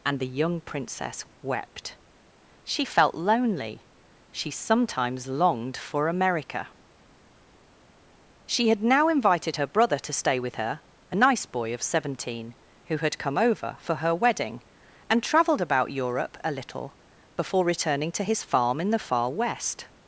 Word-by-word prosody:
And 140 Hz, -1 st, 0 dB
the 130 Hz, -, -3 dB
young 160 Hz, +6 st, -1 dB
princess -, -, -7 dB, 0.2 s
wept: -, -, -6 dB, 0.7 s
she 290 Hz, -, -1 dB
felt -, -, +4 dB
lonely, 205 Hz, -, 0 dB, 0.4 s
she -, -, -4 dB
sometimes 130 Hz, -, 0 dB
longed 130 Hz, -3 st, 0 dB
for 150 Hz, 0 st, -2 dB
America. 180 Hz, -2 st, -1 dB, 1.8 s
She 235 Hz, -2 st, +3 dB
had 220 Hz, -2 st, +3 dB
now 265 Hz, +7 st, +6 dB
invited 180 Hz, -, +3 dB
her 145 Hz, -2 st, 0 dB
brother 220 Hz, -3 st, +3 dB
to 150 Hz, -, -8 dB
stay 135 Hz, -2 st, +2 dB
with 125 Hz, -1 st, -5 dB
her, 110 Hz, +7 st, -4 dB, 0.3 s
a 180 Hz, -, -4 dB
nice 255 Hz, +4 st, +5 dB
boy 115 Hz, -2 st, -4 dB
of 120 Hz, -, -6 dB
seventeen, 120 Hz, -5 st, -3 dB, 0.3 s
who 160 Hz, -2 st, -1 dB
had 155 Hz, -1 st, -1 dB
come 140 Hz, -1 st, -2 dB
over 230 Hz, 0 st, +1 dB
for 165 Hz, -, -2 dB
her 165 Hz, +2 st, 0 dB
wedding 235 Hz, +6 st, +1 dB, 0.5 s
and 230 Hz, +1 st, +4 dB
travelled 320 Hz, +2 st, +4 dB
about 140 Hz, -6 st, +1 dB
Europe 125 Hz, -2 st, -3 dB
a -, -, -1 dB
little -, -, -10 dB, 0.4 s
before 185 Hz, -1 st, +1 dB
returning 165 Hz, -2 st, 0 dB
to 205 Hz, -, -2 dB
his 220 Hz, +2 st, 0 dB
farm 125 Hz, +4 st, +1 dB
in 190 Hz, +5 st, -1 dB
the 225 Hz, -, +3 dB
Far 125 Hz, -, -1 dB
West. 235 Hz, -, -3 dB
165 Hz, 150 wpm, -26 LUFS, -, 1.8 s, now